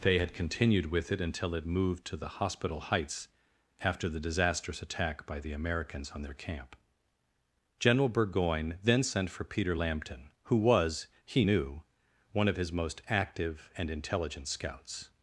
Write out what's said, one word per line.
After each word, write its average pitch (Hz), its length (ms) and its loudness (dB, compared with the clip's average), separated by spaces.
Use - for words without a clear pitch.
They 92 160 6
had 87 160 0
continued 92 540 2
with 80 240 0
it 95 100 0
until 85 320 -2
it 82 120 -4
moved 90 400 0
to 82 120 -6
the - 220 -10
hospital 85 420 -2
heights - 460 -2
after 92 280 0
the 80 100 -2
disastrous 85 600 0
attack - 460 -4
by 76 120 -6
the 76 140 -6
Americans 76 580 -4
on 76 120 -8
their 71 100 -10
camp. 69 420 -10
General 127 300 4
Burgoyne 87 760 2
then 120 200 6
sent 95 260 0
for - 140 -8
Peter 90 320 0
Lambton, 80 580 -4
who 123 140 2
was, 104 500 4
he 123 200 2
knew, 76 400 2
one 104 160 2
of 92 80 2
his 90 160 -2
most 82 360 -4
active 85 720 -2
and 80 120 -2
intelligent 76 580 -4
scouts. - 640 -10